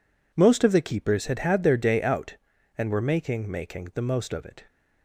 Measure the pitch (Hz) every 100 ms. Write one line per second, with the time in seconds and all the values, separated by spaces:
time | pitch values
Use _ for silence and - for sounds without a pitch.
0 | _ _ _ - 202 240 233 190 - 104
1 | - 104 - 127 170 190 175 123 113 113
2 | 123 98 - - _ _ _ - 110 104
3 | 120 160 - 117 104 90 80 92 90 -
4 | 120 127 - 82 - - _ _ _ _